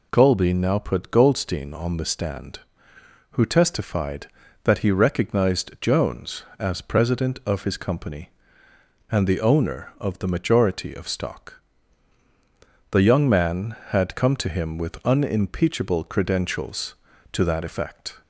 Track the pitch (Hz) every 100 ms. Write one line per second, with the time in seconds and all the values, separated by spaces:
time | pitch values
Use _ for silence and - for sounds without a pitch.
0 | _ - 135 104 90 90 92 101 - 92
1 | - 117 135 131 - 80 69 73 85 82
2 | 80 - 82 67 - - _ _ _ -
3 | - _ _ - 113 170 175 - - 87
4 | 71 71 - _ - _ - 104 107 95
5 | 120 - 104 101 95 92 - - - 147
6 | 107 58 - - - - 101 87 - 110
7 | 117 127 131 127 - 101 101 - - 85
8 | - 76 85 _ _ _ _ _ _ _
9 | _ 110 95 92 110 151 95 65 - _
10 | 101 - 92 87 - 117 107 - 71 69
11 | - - - - - - _ _ _ _
12 | _ _ _ _ _ _ _ _ _ 101
13 | 98 139 143 95 85 87 110 113 - 101
14 | 92 - 127 139 92 82 80 80 82 -
15 | 120 135 135 107 98 - 165 - 98 85
16 | 78 - 92 95 90 - - - - -
17 | _ _ _ - 85 80 82 - 76 -
18 | - -